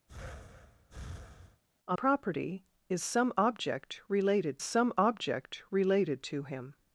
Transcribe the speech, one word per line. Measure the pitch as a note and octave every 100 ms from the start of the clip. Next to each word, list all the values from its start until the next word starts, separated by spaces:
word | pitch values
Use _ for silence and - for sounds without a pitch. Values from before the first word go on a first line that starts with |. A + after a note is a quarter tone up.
| _ - - - - - - _ _ - - - - - - _ _ _ -
A |
property | F3+ C4 C#4 G#3 D3 C3+ F#3+ _ _ _
is | F3+
some | - A#3 B3 -
object | A3 A3 - B2+ - - -
related | G3+ G3 G3+ D#3 C3
some | - A#3 A#3+ G3
object | G#3 G#3+ - B2 - - -
related | G3 F#3+ G3 E3+ C3
to | - D3
him. | C#3 C3 B2+ - _